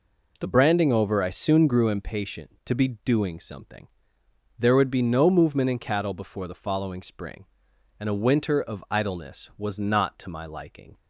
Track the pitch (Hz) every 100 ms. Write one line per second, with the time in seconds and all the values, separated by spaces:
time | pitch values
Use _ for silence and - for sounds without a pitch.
0 | _ _ _ _ 95 123 143 175 156 117
1 | 104 104 92 - - 156 156 120 113 104
2 | - 107 101 - 71 _ - 127 131 117
3 | - 113 98 80 - 71 - - - _
4 | _ _ _ _ _ - 120 131 135 131
5 | 120 123 165 185 160 143 131 123 - 104
6 | 101 92 95 - 90 - 104 95 98 92
7 | - - 85 - - _ _ _ _ _
8 | 107 101 113 147 147 147 - 101 - 104
9 | 101 90 71 - - - 104 101 101 107
10 | 95 - - 80 80 78 73 - 50 -